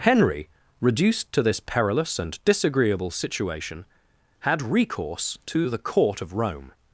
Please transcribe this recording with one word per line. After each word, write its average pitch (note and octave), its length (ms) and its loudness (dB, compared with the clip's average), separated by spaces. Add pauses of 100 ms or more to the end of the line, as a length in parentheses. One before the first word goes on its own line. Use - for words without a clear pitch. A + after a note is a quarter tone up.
Henry, C#3 480 4 (300)
reduced C3 520 2
to C3+ 120 2
this A2 160 2
perilous A#2 580 0
and E2 260 -8
disagreeable A#2+ 680 2
situation, E2+ 760 -6 (540)
had D3+ 240 0
recourse G#2 840 -2
to B2+ 240 -2
the A#2 100 -4
court - 440 0
of D#2+ 100 -10
Rome. E2+ 400 -4 (220)